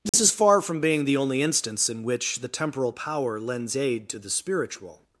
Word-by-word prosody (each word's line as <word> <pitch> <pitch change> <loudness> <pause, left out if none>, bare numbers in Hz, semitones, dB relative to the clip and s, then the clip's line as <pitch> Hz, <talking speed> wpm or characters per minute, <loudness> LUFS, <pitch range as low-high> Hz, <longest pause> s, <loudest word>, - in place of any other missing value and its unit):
This 210 +1 +5
is 215 -2 +8
far 205 -2 +5
from 170 -3 -5
being 155 -2 +2
the 140 0 +2
only 135 0 0
instance 115 -9 +2
in 115 -1 -8
which 120 0 -2
the 125 - -8
temporal 135 -2 -3
power 130 -6 -5
lends 120 0 -5
aid 120 -6 -2
to - - -6
the 100 -2 -11
spiritual. 190 +1 -4
135 Hz, 210 wpm, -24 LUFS, 115-155 Hz, -, is